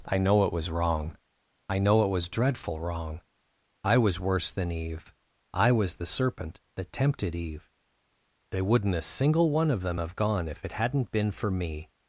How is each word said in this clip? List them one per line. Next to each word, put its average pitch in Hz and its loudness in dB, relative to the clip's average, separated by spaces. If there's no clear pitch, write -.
I 98 -2
know 98 4
it - -2
was 85 -4
wrong; 82 -2
I 98 0
know 104 6
it 98 2
was 90 0
dreadful 113 -2
wrong! 82 -4
I 110 4
was 98 2
worse 92 0
than 87 -2
Eve; 82 -6
I 110 4
was 107 2
the 85 -6
serpent - -2
that - -8
tempted 123 -2
Eve! 80 -8
They 95 -2
wouldn't 101 2
a 82 0
single 156 2
one 156 2
of 101 0
them 85 0
have 85 -4
gone 104 0
if - -8
it - -6
hadn't 127 -2
been 107 0
for 104 -4
me! 82 -4